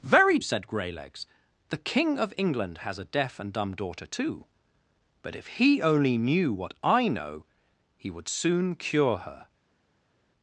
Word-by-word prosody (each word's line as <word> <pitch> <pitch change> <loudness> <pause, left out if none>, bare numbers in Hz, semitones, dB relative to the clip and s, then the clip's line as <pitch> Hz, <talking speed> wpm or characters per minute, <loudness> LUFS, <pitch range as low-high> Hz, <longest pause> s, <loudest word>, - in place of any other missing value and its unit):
"Very!" 385 -5 +7
said - - -3
Greylegs. - - -7 0.4
"The - - -4
king 290 +2 +1
of 225 -1 -1
England 120 - -2
has 100 0 -7
a 95 - -10
deaf 140 0 -2
and 100 0 -8
dumb 100 -2 -4
daughter 95 -4 -8
too; 285 +6 -5 0.8
but - - -10
if - - -13
he 280 +4 +4
only 145 -6 +3
knew 145 - +2
what 95 -3 -8
I 235 -1 +4
know, 75 - -6 0.5
he 95 - -9
would 85 -2 -11
soon 175 +1 0
cure 150 -3 +1
her. - - -15
145 Hz, 155 wpm, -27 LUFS, -, 0.8 s, Very